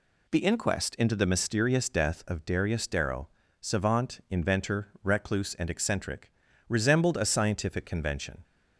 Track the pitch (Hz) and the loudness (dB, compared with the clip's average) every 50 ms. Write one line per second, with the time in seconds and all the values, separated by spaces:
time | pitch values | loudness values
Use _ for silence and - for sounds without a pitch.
0 | _ _ _ _ _ _ - 156 - 190 226 226 - - 87 80 - - - - | _ _ _ _ _ _ -2 2 2 2 0 2 0 -2 -2 -2 -4 -6 0 0
1 | 117 110 113 101 104 90 92 90 - - - 104 113 127 127 127 123 - - 85 | 2 2 4 2 2 2 2 0 0 -2 0 0 2 2 2 0 -2 -2 0 0
2 | 78 76 78 - - - 90 80 - - 90 90 98 104 117 113 - - - 87 | 0 0 -2 -4 -6 -6 -6 -6 -4 -2 0 0 0 0 -2 -4 -4 -2 0 0
3 | 76 65 64 64 69 - _ _ _ _ _ _ - - - 101 101 107 113 120 | 0 0 -2 -6 -8 -12 _ _ _ _ _ _ -6 -2 -2 2 2 2 2 2
4 | 123 - - - _ _ 95 90 82 98 95 95 92 - 104 101 101 - _ - | 0 -4 -8 -18 _ _ -2 0 2 2 0 0 0 -2 -4 -4 -4 -8 _ -6
5 | - 95 101 104 - - 110 98 101 - - - 87 82 85 - - - 104 92 | 0 0 0 0 0 -2 -2 -2 -2 -4 -4 -6 -4 -6 -4 -4 -2 -2 -2 -2
6 | - - 67 - - _ _ _ _ _ _ _ _ - 117 113 107 131 151 160 | -2 -8 -10 -10 -12 _ _ _ _ _ _ _ _ -2 0 2 4 4 4 6
7 | 165 175 156 110 104 - - 123 107 107 104 - - 95 - 90 - - - 82 | 4 2 2 2 0 0 2 2 2 2 0 0 -2 -4 -4 -4 -6 -4 -6 -4
8 | 76 73 71 71 - - - 87 - _ _ _ _ _ _ | -2 -2 -4 -4 -8 -12 -14 -18 -20 _ _ _ _ _ _